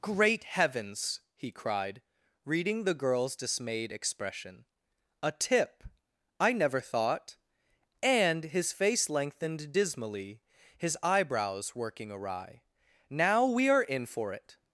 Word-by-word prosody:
Great 215 Hz, +1 st, +3 dB
Heavens!" 120 Hz, -, 0 dB
he -, -, -9 dB
cried, 100 Hz, -1 st, -4 dB, 0.4 s
reading 180 Hz, +9 st, 0 dB
the 190 Hz, -3 st, +2 dB
girl's 130 Hz, -2 st, 0 dB
dismayed 115 Hz, -3 st, -3 dB
expression. -, -, -5 dB, 0.6 s
"A -, -, 0 dB
tip! -, -, +1 dB, 0.6 s
I 210 Hz, +6 st, +5 dB
never 140 Hz, -, +1 dB
thought!" 115 Hz, -2 st, -2 dB, 0.6 s
and 190 Hz, -11 st, +4 dB
His 175 Hz, +2 st, 0 dB
face 205 Hz, +1 st, +3 dB
lengthened 150 Hz, +2 st, -4 dB
dismally, 110 Hz, -, -2 dB, 0.4 s
his 170 Hz, 0 st, -1 dB
eyebrows 125 Hz, -, +1 dB
working 110 Hz, -2 st, -8 dB
awry. 95 Hz, -2 st, -9 dB, 0.5 s
"Now 195 Hz, -, +5 dB
we 255 Hz, +1 st, +3 dB
are 275 Hz, -2 st, +7 dB
in 130 Hz, -, -3 dB
for -, -, -5 dB
it!" -, -, -13 dB
145 Hz, 120 wpm, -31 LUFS, -, 0.6 s, are